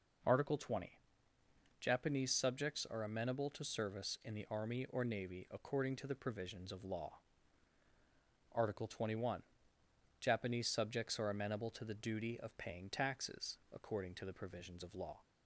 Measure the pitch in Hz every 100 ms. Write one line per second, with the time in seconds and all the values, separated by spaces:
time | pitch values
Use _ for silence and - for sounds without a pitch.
0 | _ _ - 127 143 147 - 98 90 -
1 | - _ _ _ _ - - - - 127
2 | 156 139 131 - 131 131 147 - - 113
3 | 107 110 120 131 143 - 147 - 104 101
4 | - - 120 107 - 107 110 123 127 127
5 | 120 104 92 90 90 104 - 139 131 131
6 | 135 139 131 104 92 90 92 95 95 90
7 | 78 - _ _ _ _ _ _ _ -
8 | _ - _ _ _ 120 110 101 110 -
9 | 110 110 120 95 - - - _ _ _
10 | _ _ - 113 123 120 117 - 110 120
11 | 110 - 107 101 104 104 113 - 110 107
12 | 113 110 113 117 113 - - 87 95 -
13 | 135 131 - - - - - - - 107
14 | 92 90 95 90 98 95 90 87 90 92
15 | 82 - - _